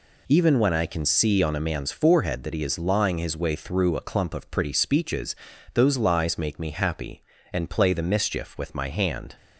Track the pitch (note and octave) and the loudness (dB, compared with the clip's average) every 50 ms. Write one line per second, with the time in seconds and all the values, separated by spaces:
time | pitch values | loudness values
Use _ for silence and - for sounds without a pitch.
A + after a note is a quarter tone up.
0 | _ _ _ _ _ - C#3 F3+ E3 D#3+ C#3+ B2 G#2+ F#2+ E2 D#2+ E2+ E2 - D#2+ | _ _ _ _ _ 2 4 4 6 4 4 4 4 2 2 0 0 -2 -2 -4
1 | D2+ - - - - A2 G#2 F#2+ F2 D#2 D2+ D2 D#2+ D#2+ D#2 D2 C#2+ - - - | -2 0 0 2 2 2 4 4 2 2 2 0 -2 -2 -2 -2 -4 -6 -4 2
2 | - D#3+ F3+ E3 G#2 E2 B1+ B1 C2 D#2 D#2 D#2 D2+ C#2 - - E2+ F2+ F#2+ G#2 | 4 4 4 4 2 0 -4 -4 -4 -6 -4 -4 -4 -4 -4 -2 0 0 2 2
3 | G#2+ F#2+ F2+ E2 E2+ E2 D#2+ D#2 E2+ D#2+ D#2 - - - F#2 F#2 F#2 F2+ D#2+ C2+ | 2 0 0 -2 -2 -4 -4 -2 -2 -2 -2 -4 -6 -4 0 2 2 2 2 0
4 | - - - G#2 F#2 E2+ - C#2+ - - - G#2 E2 D2 C#2+ - - - C3+ D#3+ | -6 -2 -2 -2 -2 -2 -4 -8 -10 -4 -4 -2 -2 -2 -2 -4 0 0 0 0
5 | E3 - - C2 A1+ - - - - - - - - - _ A#2+ B2+ C#3+ C#3 B2+ | 0 -2 -6 -6 -4 -6 -10 -12 -14 -20 -20 -20 -20 -2 _ 4 4 4 4 2
6 | A2+ F#2 F2 E2 E2 E2 - - D#2+ D2+ - - E2 D#2 D#2 F2+ G2+ F2+ D#2+ - | 2 2 4 2 2 0 -2 -2 -4 -4 -4 -4 -6 -6 -2 -2 -2 -2 -2 -4
7 | A#1+ A1 A1 - _ _ _ _ _ _ - F2+ E2+ - - - G2+ F#2 F2+ E2 | -8 -10 -10 -14 _ _ _ _ _ _ -4 -4 -4 -2 2 2 2 4 2 0
8 | E2 F2 F#2+ - - - - B1+ - - - - C#2 - - C2+ C#2 C#2 D2+ F#2+ | 0 0 0 0 -2 -2 -4 -6 -8 -8 -8 -8 -8 -6 -6 -6 -6 -4 -2 -2
9 | G2+ E2+ C2 A1+ G#1+ - - - _ _ _ | -2 -2 -2 -6 -10 -12 -16 -20 _ _ _